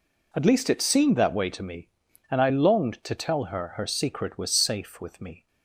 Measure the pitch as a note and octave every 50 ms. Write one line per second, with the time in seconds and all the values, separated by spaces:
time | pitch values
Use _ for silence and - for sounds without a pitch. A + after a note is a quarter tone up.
0 | _ _ _ _ _ _ _ D#3 C3+ G#3 C4 B3 - - B2 - - - - C4+
1 | D4 D4 F#3+ B2 A2 E2+ D2+ G#2 F#2+ F#2 - - G2 F#2 F2 E2+ E2 _ _ _
2 | _ _ _ _ _ _ C3+ C3 C3 C3+ C3+ C#3 C#3+ F#3 A3+ A3 D3+ A#2 - -
3 | _ - - - - - D#3+ D3 B2 F2 G2 F#2 F2 F2 - - G#2 - - -
4 | - C3 - - G#2 F2 - - F#2 F2 - - - - A2+ G2+ F#2 - - -
5 | F2+ E2+ - - F#2 F2+ D#2+ - _ _ _ _